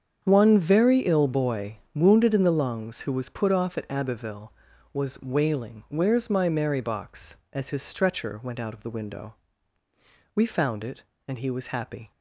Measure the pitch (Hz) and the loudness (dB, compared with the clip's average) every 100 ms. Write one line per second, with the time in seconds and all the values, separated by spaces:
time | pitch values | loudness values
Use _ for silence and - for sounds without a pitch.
0 | _ _ - 196 214 214 160 202 247 262 | _ _ 4 6 8 6 6 4 6 4
1 | - 156 143 131 127 110 101 - _ 147 | 2 2 2 2 0 -2 -6 -12 _ 2
2 | 175 220 226 202 180 160 135 113 110 - | 6 6 6 4 4 2 0 -4 -8 -8
3 | - 131 127 - 196 190 180 165 - 139 | -4 -4 -6 -2 0 0 -2 -6 -6 -4
4 | 131 120 117 104 107 _ _ _ _ 139 | -4 -4 -8 -10 -16 _ _ _ _ -6
5 | 139 - 131 139 151 147 117 113 - 151 | -4 -6 -4 0 0 -2 -6 -14 -8 0
6 | 190 240 - 196 180 156 151 139 120 107 | 2 2 0 0 0 0 0 -2 -2 -6
7 | - - - - _ 135 135 143 - - | -8 -18 -20 -20 _ -10 -6 -8 -8 -2
8 | 190 - 110 107 127 117 113 110 117 110 | -2 0 -8 -8 -10 -8 -8 -8 -8 -8
9 | 107 - 107 - _ _ _ _ _ _ | -8 -10 -12 -18 _ _ _ _ _ _
10 | _ _ _ - 226 - 139 107 110 135 | _ _ _ -2 0 0 0 -2 -8 -12
11 | _ _ - 123 131 127 - 123 110 107 | _ _ -12 -6 -4 -4 -6 -8 -8 -12
12 | 113 _ | -16 _